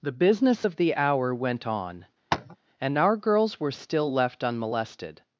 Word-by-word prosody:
The 145 +1 -2
business 225 +4 +4
of 195 -6 -1
the 170 -3 +2
hour 135 -3 +1
went 125 -1 -3
on, 90 -5 -6 0.7
and 135 +3 -1
our 200 +6 +5
girls 215 -1 +1
were 145 -2 -2
still 150 0 -2
left 125 -1 0
unmolested. 115 -2 -5
140 Hz, 155 wpm, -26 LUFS, 120-180 Hz, 0.7 s, our